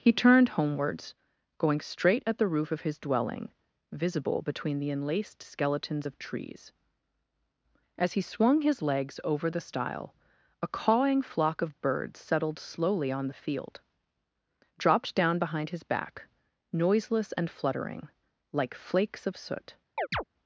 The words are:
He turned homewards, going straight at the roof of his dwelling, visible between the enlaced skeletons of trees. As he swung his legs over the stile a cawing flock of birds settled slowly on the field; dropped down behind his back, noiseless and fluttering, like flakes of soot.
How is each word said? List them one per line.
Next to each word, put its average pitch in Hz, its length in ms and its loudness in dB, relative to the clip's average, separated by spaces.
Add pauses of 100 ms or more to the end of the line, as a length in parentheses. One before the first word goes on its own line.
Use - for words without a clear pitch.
He 233 100 8
turned 247 380 8
homewards, 147 640 -2 (460)
going 151 200 2
straight - 460 2
at 226 140 -2
the 214 80 4
roof 156 240 0
of 156 100 -4
his 151 160 -4
dwelling, - 520 -2 (420)
visible 151 500 -2
between 143 380 -4
the 143 100 -2
enlaced 147 540 -4
skeletons 147 640 -2
of 139 120 -8
trees. - 540 -10 (1300)
As 180 160 0
he 196 80 0
swung 269 400 4
his 294 200 0
legs 139 440 -2
over 156 260 0
the 170 80 -4
stile - 540 -6 (480)
a 175 60 -4
cawing 269 540 4
flock 160 400 0
of 160 200 -6
birds - 360 -2
settled 156 420 -2
slowly 165 520 -2
on 135 160 -2
the - 140 -10
field; - 400 -6 (960)
dropped 180 380 2
down 175 220 2
behind 156 340 -2
his 165 120 -8
back, - 440 -6 (440)
noiseless 208 640 0
and 170 160 -2
fluttering, - 580 -4 (460)
like 143 220 -2
flakes - 520 -2
of 190 80 -4
soot. - 400 -12 (720)